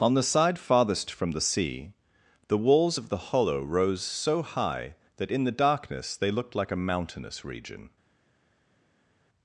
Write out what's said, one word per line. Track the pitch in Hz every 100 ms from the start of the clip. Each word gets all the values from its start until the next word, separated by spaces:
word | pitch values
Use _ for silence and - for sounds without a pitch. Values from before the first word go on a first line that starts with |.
On | 113
the | 131
side | 123 156 170 175
farthest | - 123 113 92 -
from | - 90
the | 78
sea | - - 80 64 80 - _ _ _ _ _
the | 104
walls | 117 147 170 165
of | 107
the | 95 -
hollow | 135 101 69
rose | 69 87 95 92
so | - - - 165
high | 147 135 98 65 62 - _ _
that | 95
in | 131
the | 127
darkness | 117 143 147 - 67 - -
they | 98
looked | 107 123
like | 101 98
a | 92
mountainous | 92 90 85 - 60 -
region. | 69 60 57 50 53 _ _ _ _ _ _ _ _ _ _ _ _ _ _ _